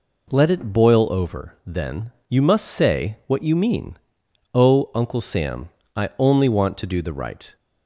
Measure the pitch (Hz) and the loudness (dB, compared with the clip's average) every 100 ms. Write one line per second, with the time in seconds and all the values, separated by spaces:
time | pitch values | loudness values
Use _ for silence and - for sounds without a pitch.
0 | _ _ _ 131 156 180 110 104 117 113 | _ _ _ 0 2 0 -2 4 6 6
1 | 110 92 87 71 - _ - 85 69 76 | 2 -2 -4 -8 -14 _ -10 -8 -6 -8
2 | 113 _ _ 123 147 214 - - 139 71 | -10 _ _ 0 2 2 -2 0 0 0
3 | 82 110 - 135 156 165 220 208 - - | -4 -8 -4 -4 0 0 0 -4 -6 -16
4 | _ _ _ _ _ 123 127 135 - - | _ _ _ _ _ 2 4 4 0 -4
5 | 117 123 - 95 71 62 87 _ _ - | -4 -4 -4 -4 -4 -6 -12 _ _ -6
6 | 104 - 131 139 135 104 98 - 92 90 | -6 0 2 4 2 2 0 -2 -4 -4
7 | 82 69 60 - - _ _ _ | -4 -8 -10 -12 -20 _ _ _